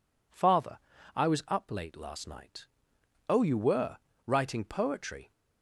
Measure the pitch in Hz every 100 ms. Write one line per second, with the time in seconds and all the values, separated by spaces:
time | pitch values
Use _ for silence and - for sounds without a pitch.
0 | _ _ _ - 180 180 - - _ -
1 | - - 160 156 - 196 - 98 82 78
2 | 76 76 - 73 - - - _ _ _
3 | _ _ - 214 196 117 117 226 - -
4 | _ _ - 135 135 120 101 - 254 285
5 | - 69 67 _ _ _